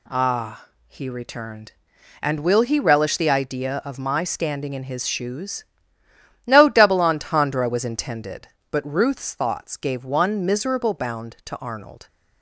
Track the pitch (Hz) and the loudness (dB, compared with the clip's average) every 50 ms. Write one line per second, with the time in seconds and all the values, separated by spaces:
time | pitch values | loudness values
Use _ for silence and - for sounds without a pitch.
0 | _ - 131 127 131 127 123 120 113 107 107 - - _ _ _ _ _ - - | _ -4 -2 0 0 2 0 -2 -4 -8 -12 -18 -20 _ _ _ _ _ -12 -8
1 | 139 127 123 123 120 - - 123 113 113 110 110 110 - _ _ _ _ _ _ | -8 -6 -6 -8 -10 -10 -10 -10 -10 -10 -12 -14 -16 -18 _ _ _ _ _ _
2 | _ - - - - 147 156 147 147 175 196 214 240 240 302 294 240 175 147 147 | _ -20 -14 -6 -4 -4 -4 0 0 4 4 4 4 4 0 2 6 6 6 6
3 | 151 151 - - 165 151 139 139 135 - 135 127 127 131 135 139 - 143 131 131 | 4 0 0 0 2 2 2 2 0 -4 -6 -6 -6 -4 -6 -6 -8 -8 -10 -6
4 | 131 135 139 156 180 - - - 170 151 147 143 139 143 139 131 131 131 131 123 | -4 -2 -2 -2 -2 -4 -4 -4 -4 -4 -4 -6 -6 -8 -8 -8 -8 -8 -8 -8
5 | - - - - 123 123 123 143 190 196 - - - _ _ _ _ _ _ _ | -6 -6 -6 -6 -6 -8 -8 -8 -10 -10 -12 -14 -14 _ _ _ _ _ _ _
6 | _ _ _ _ _ _ _ _ _ 233 254 285 302 285 214 233 214 196 190 185 | _ _ _ _ _ _ _ _ _ 6 8 8 8 8 8 6 6 8 6 4
7 | 175 165 156 151 - - 165 156 147 139 131 131 123 120 120 120 120 120 113 - | 4 2 2 0 -4 0 2 2 2 4 2 0 0 0 0 -2 -2 -4 -6 -6
8 | - - 117 113 107 98 90 - - _ _ _ _ _ - 147 147 151 143 170 | -6 -8 -8 -8 -8 -10 -12 -12 -16 _ _ _ _ _ -4 -4 -2 0 0 2
9 | 226 269 269 - - - - _ 131 117 107 - - - - - - 139 131 127 | 2 2 0 -4 -8 -14 -6 _ -4 -4 -4 -6 -8 -16 -14 -6 -4 -4 -4 -4
10 | 131 131 139 151 175 196 214 208 180 180 202 208 - 262 262 254 - 226 190 - | -6 -2 0 0 0 0 0 -2 0 0 0 0 0 -2 -2 0 -2 -2 -2 -2
11 | 131 120 117 113 113 117 - - _ - - - 135 123 113 107 95 - - - | -6 -6 -6 -8 -10 -12 -14 -16 _ -12 -12 -10 -8 -8 -8 -10 -12 -16 -18 -20
12 | - _ _ _ _ _ _ _ | -20 _ _ _ _ _ _ _